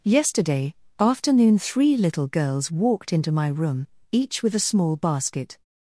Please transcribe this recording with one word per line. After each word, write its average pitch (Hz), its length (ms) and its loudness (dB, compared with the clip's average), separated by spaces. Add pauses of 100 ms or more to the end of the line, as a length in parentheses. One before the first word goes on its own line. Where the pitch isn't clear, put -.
Yesterday 160 680 0 (260)
afternoon 226 600 4
three 285 360 0
little 165 320 0
girls 139 440 -2
walked 196 420 -2
into 160 180 0
my 151 180 0
room, 143 380 -4 (240)
each 262 320 -2
with 208 120 0
a 214 60 -2
small 170 360 0
basket. 143 640 -4 (260)